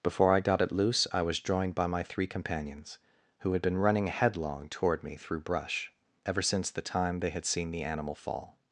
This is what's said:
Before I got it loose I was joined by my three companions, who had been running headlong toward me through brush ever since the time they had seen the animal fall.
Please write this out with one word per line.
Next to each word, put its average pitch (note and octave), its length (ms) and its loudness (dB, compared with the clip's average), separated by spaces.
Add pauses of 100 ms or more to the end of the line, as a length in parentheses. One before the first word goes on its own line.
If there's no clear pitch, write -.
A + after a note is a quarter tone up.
Before F#2 300 6
I F#2+ 60 6
got F#2+ 220 4
it F#2 100 2
loose G2+ 420 2
I F#2+ 80 2
was E2 180 0
joined F#2 360 0
by F2+ 120 2
my F2 140 0
three F#2 260 -2
companions, D2+ 720 -6 (420)
who F#2 140 0
had F2+ 80 0
been F#2 160 0
running G#2 300 4
headlong D#2+ 640 0
toward E2 340 0
me D2 120 -8
through D#2+ 260 -6
brush - 500 -4 (340)
ever F#2+ 160 0
since F#2 280 0
the - 120 -6
time F2+ 380 -2
they F2+ 100 0
had E2 160 -6
seen E2 260 -2
the E2 120 -4
animal D2+ 300 -4
fall. - 440 -8 (140)